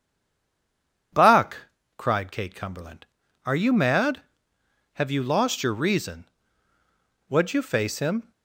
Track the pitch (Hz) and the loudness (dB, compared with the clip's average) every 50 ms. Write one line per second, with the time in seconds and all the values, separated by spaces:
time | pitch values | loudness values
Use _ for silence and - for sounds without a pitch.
0 | _ _ _ _ _ _ _ _ _ _ _ _ _ _ _ _ _ _ _ _ | _ _ _ _ _ _ _ _ _ _ _ _ _ _ _ _ _ _ _ _
1 | _ _ _ 147 170 214 233 185 120 - - - - _ _ _ _ _ _ - | _ _ _ 6 8 8 8 6 2 -2 -10 -20 -20 _ _ _ _ _ _ -6
2 | - 123 110 101 98 92 - - 110 - - - - 95 90 90 85 80 82 - | -2 -2 -2 -2 -4 -8 -8 -10 -10 -10 -10 -12 -12 -10 -10 -12 -14 -16 -18 -20
3 | - _ _ _ _ _ _ _ _ 127 135 151 196 254 262 220 139 123 135 170 | -20 _ _ _ _ _ _ _ _ -4 -2 0 2 2 2 4 2 4 2 2
4 | 233 294 262 - _ _ _ _ _ _ _ _ _ _ _ _ _ _ _ - | 0 -2 -4 -6 _ _ _ _ _ _ _ _ _ _ _ _ _ _ _ -6
5 | 147 135 139 139 127 127 147 190 247 254 - - - 123 107 104 147 196 214 156 | -4 -2 -2 -4 -2 0 0 0 0 0 -2 -2 -2 -4 -2 -2 -2 -2 -2 -2
6 | - 95 82 82 - _ _ _ _ _ _ _ _ _ _ _ _ _ _ _ | -4 -6 -14 -14 -18 _ _ _ _ _ _ _ _ _ _ _ _ _ _ _
7 | _ _ _ _ _ _ 131 151 175 180 - 285 262 - - 113 107 104 - - | _ _ _ _ _ _ 0 0 0 2 -2 -4 -4 -2 -2 -2 -2 -2 -4 -4
8 | 143 151 202 233 - _ _ _ | -4 -2 -2 -4 -8 _ _ _